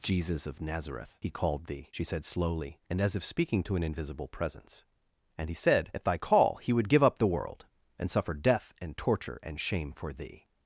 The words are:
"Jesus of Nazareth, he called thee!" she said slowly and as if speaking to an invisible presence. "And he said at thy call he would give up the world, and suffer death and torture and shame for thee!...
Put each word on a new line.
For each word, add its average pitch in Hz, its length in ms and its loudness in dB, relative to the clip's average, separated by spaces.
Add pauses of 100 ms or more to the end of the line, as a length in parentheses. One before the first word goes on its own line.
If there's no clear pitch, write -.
"Jesus 85 460 0
of 71 140 -8
Nazareth, 78 580 -6
he - 100 -4
called 78 360 -2
thee!" 71 260 -8
she - 120 -4
said 80 220 -2
slowly 82 540 -2 (100)
and 90 100 0
as 98 160 2
if 95 80 -4
speaking 120 400 0
to 101 120 -2
an 87 80 2
invisible 73 440 -4
presence. - 560 -6 (540)
"And 80 120 -4
he 82 60 -4
said 113 380 4
at - 100 -8
thy 90 140 2
call - 380 4
he - 180 -2
would 113 160 2
give 143 140 8
up 131 160 4
the 113 80 6
world, - 380 -2 (340)
and 90 100 -2
suffer 95 240 0
death 107 480 2
and 78 160 -8
torture - 460 -2
and 76 160 -8
shame 76 340 -4
for 78 180 -8
thee!... - 360 -14 (180)